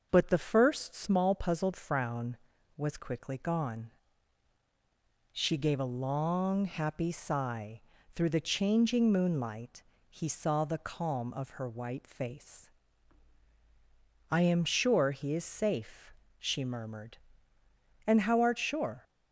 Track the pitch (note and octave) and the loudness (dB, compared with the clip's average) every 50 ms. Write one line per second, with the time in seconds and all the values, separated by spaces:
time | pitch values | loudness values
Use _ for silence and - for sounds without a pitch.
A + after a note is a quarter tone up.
0 | _ _ - F3+ E3+ - F#3 D#3+ - - - A3 A#3+ C#4+ D#4 - - - - - | _ _ 6 6 6 6 0 0 0 4 6 6 6 6 4 0 -8 -8 -8 -8
1 | - - G3 F#3 F3+ F#3+ G3 - - F3+ E3+ D#3+ G3 F#3+ F3+ - - - D3 C3+ | -2 2 2 4 4 2 2 2 0 0 0 2 0 -2 -2 -4 -4 -2 0 0
2 | B2 A#2 A#2+ A#2+ A#2 A#2+ B2 - - _ _ _ _ _ _ - D3 D3+ - - | 0 -2 -4 -4 -4 -6 -6 -8 -16 _ _ _ _ _ _ -4 -4 -4 -4 -6
3 | - - B2+ - - - C3+ C3 - E3+ E3 E3 D3+ B2 A2+ A2+ A2+ A2+ _ _ | -8 -8 -8 -8 -6 -8 -8 -6 -4 -2 -2 0 -2 -4 -4 -8 -10 -12 _ _
4 | _ _ _ _ _ _ _ _ _ _ _ _ _ _ _ _ _ _ _ _ | _ _ _ _ _ _ _ _ _ _ _ _ _ _ _ _ _ _ _ _
5 | _ _ _ _ _ _ _ - - - E3 C#3+ C#3+ D3+ D3 C3 C3+ B2+ B2 B2 | _ _ _ _ _ _ _ -6 -2 -2 -2 0 2 0 0 0 -2 -4 -4 -4
6 | C3 C3 C#3 D3 D#3 E3+ F3 F3+ F#3 F#3+ F#3+ G3 G3+ F3+ - - D#3 D3+ - - | -4 -2 -2 0 0 0 0 0 0 0 0 0 -2 -4 -2 -2 -4 -4 -2 -2
7 | E3 E3+ E3+ - - - D#3 C#3+ C3+ B2 A#2+ A2+ G#2+ G#2+ A2+ A2+ - _ _ _ | -4 -4 -4 -6 -4 -2 -2 -2 0 -2 -4 -6 -8 -10 -14 -18 -20 _ _ _
8 | _ - - - E3+ - D3 D#3+ - - - - G3 G3+ G#3+ A3+ A#3 A3+ B3 A#3+ | _ -16 -4 -2 0 2 2 0 0 0 -2 0 2 2 4 4 4 4 2 2
9 | A#3 A3+ G3+ F#3 F3+ F3+ E3 C#3+ A#2+ A2+ G#2+ A2 A#2+ - - - _ _ _ _ | 4 4 4 4 2 2 0 0 -2 -4 -8 -10 -12 -14 -18 -20 _ _ _ _
10 | _ _ - - E3 D3+ - - - E3 D3+ D3+ D#3 C#3+ D#3+ D#3+ - - - - | _ _ -10 -6 -4 -4 -4 -2 0 0 0 0 0 0 -4 -6 -6 -10 -8 -4
11 | E3+ D#3+ C#3+ B2+ A#2 B2 B2 C3+ C3+ - - - C3+ A#2+ A2 A#2 A#2+ A#2+ B2 C#3 | -4 -2 -2 -2 -4 -4 -6 -6 -8 -8 -8 -8 -8 -8 -6 -8 -6 -6 -6 -8
12 | - - - - C3+ A#2+ A#2+ A2+ - - - - - - _ _ _ _ _ _ | -10 -16 -8 -6 -6 -6 -6 -12 -14 -16 -14 -16 -18 -18 _ _ _ _ _ _
13 | _ _ - _ - _ _ _ _ _ _ _ _ _ _ _ _ _ - _ | _ _ -20 _ -20 _ _ _ _ _ _ _ _ _ _ _ _ _ -20 _
14 | _ _ _ _ _ _ D#3+ E3+ F3+ F3 F3 E3+ E3 - - - - B3 A#3+ F3+ | _ _ _ _ _ _ 2 4 4 4 4 2 2 0 0 0 2 4 4 4
15 | C#3 C3+ C#3+ - - C#3 D3+ E3+ - - - - A3 G#3+ F3+ A#2 G#2+ - - - | 4 2 0 -2 -4 -4 -4 -4 -4 -6 -4 -2 0 0 0 -2 -4 -10 -16 -20
16 | - - - - _ _ _ _ - - - D3+ C3+ B2+ B2 A#2+ A2+ A2 A2 G#2+ | -20 -20 -20 -20 _ _ _ _ -6 -4 -4 -2 -2 -4 -4 -6 -8 -10 -10 -12
17 | G#2+ A2+ - - - - - - _ _ _ _ _ _ _ _ _ _ _ _ | -12 -14 -18 -20 -20 -20 -20 -20 _ _ _ _ _ _ _ _ _ _ _ _
18 | - - A3 A3+ F#3+ G#3+ A#3 A#3 A#3 A#3+ A#3 - - - - D#4+ C4+ A#2+ A2 C3+ | 2 4 4 4 6 4 4 4 4 4 2 0 -4 -4 -2 -2 -2 -4 -4 -8
19 | - _ _ _ _ _ | -16 _ _ _ _ _